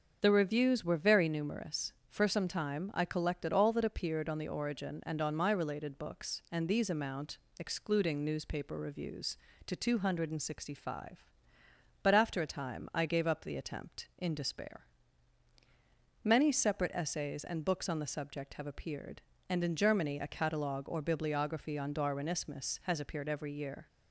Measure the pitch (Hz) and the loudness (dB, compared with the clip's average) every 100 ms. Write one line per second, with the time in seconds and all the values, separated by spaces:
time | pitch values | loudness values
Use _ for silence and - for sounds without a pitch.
0 | _ _ 208 202 190 226 254 254 170 165 | _ _ 6 6 6 4 4 4 2 4
1 | 185 214 160 151 147 139 147 - - _ | 8 8 6 2 -2 -4 -6 -6 -8 _
2 | _ - 202 214 180 185 147 143 196 - | _ 0 2 2 0 -2 -2 -2 -4 -2
3 | 175 185 170 180 160 180 220 226 220 - | -2 0 0 0 2 4 4 4 0 -2
4 | 165 156 156 156 156 151 147 143 143 147 | -2 -2 -2 -4 -4 -4 -4 -4 -6 -8
5 | - 156 151 156 185 202 151 147 151 139 | -4 -2 0 2 2 2 0 -2 -6 -6
6 | 151 - - - _ 170 165 226 208 156 | -8 -8 -8 -10 _ -2 2 2 2 -2
7 | 139 135 151 - _ - - - - 208 | -2 -6 -8 -12 _ -14 -8 -8 2 2
8 | 170 147 151 156 - 151 143 156 151 147 | 4 0 0 -2 -2 -6 -4 -6 -6 -6
9 | 139 - - - - - - 175 - 240 | -8 -6 -8 -8 -16 -20 -10 -4 0 2
10 | 190 175 160 156 - 147 - 143 - 76 | 2 0 -2 -2 -6 -8 -10 -8 -6 -6
11 | - - - _ _ - - - _ _ | -10 -14 -20 _ _ -20 -20 -20 _ _
12 | 196 202 226 190 151 - 135 90 - 165 | 4 6 4 0 -2 -4 -6 -6 -4 -2
13 | 160 165 160 156 156 139 - - - - | 2 2 2 0 -2 -6 -6 -8 -8 -12
14 | - - 175 151 135 - - - - _ | -14 -6 -2 -2 -4 -6 -12 -12 -20 _
15 | _ _ _ _ _ _ _ _ _ _ | _ _ _ _ _ _ _ _ _ _
16 | _ _ 208 233 302 - 214 - 180 - | _ _ 4 6 6 4 0 2 -2 0
17 | 156 156 147 147 - 165 151 185 - 160 | -2 -2 -4 -4 -4 -2 0 0 0 -2
18 | 147 - 143 - 135 - 147 - 165 147 | -2 -6 -6 -8 -10 -8 -8 -8 -8 -8
19 | - - _ _ - 180 175 160 208 214 | -8 -14 _ _ -4 0 0 2 4 4
20 | 151 143 - - 160 156 143 139 139 165 | 0 -2 -6 -2 -2 0 -2 -2 -4 -4
21 | 151 156 156 147 147 156 - 147 143 147 | -2 0 0 0 0 -4 -4 -4 -4 0
22 | 143 139 151 175 - 143 - - - 160 | 0 0 -2 -4 -4 -8 -6 -6 -2 -2
23 | 143 147 147 147 147 143 139 - 160 _ | -2 -4 -4 -4 -4 -4 -6 -8 -14 _
24 | _ | _